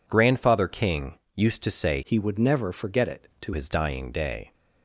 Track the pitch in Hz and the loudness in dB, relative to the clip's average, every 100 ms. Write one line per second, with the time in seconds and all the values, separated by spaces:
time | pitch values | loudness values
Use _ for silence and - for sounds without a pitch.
0 | _ 107 117 131 127 107 92 - 104 78 | _ 4 4 4 2 4 2 0 -2 -2
1 | 67 - _ - 110 - 110 - 85 69 | -6 -14 _ 0 0 0 -2 0 0 0
2 | - 113 101 104 123 147 98 - 101 123 | 0 0 0 0 2 2 -2 -6 -2 0
3 | 123 69 _ _ - 82 71 82 78 65 | -2 -4 _ _ -6 -6 -2 -2 -2 -4
4 | 64 64 73 57 - _ _ _ | -6 -4 -4 -6 -12 _ _ _